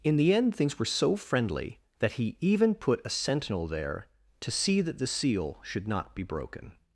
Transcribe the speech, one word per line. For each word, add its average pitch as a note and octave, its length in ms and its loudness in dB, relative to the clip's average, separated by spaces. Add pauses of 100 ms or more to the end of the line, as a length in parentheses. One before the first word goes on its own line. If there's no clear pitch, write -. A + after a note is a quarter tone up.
In D3+ 120 4
the D#3 180 6
end A#3 220 2
things C#3+ 240 0
were A#2 120 -2
so C#3+ 240 2
friendly G#2+ 640 -2 (200)
that A2+ 140 2
he A2 260 -2
even G#3+ 340 4
put B2+ 320 0
a - 40 -6
sentinel A2+ 580 -2
there D#2 400 -4 (320)
to - 100 -8
see G3 320 0
that E3 160 -4
the C3 80 -2
seal G2 560 -2
should G2+ 260 -6
not G2+ 280 -4
be F#2+ 80 -6
broken. - 480 -8 (240)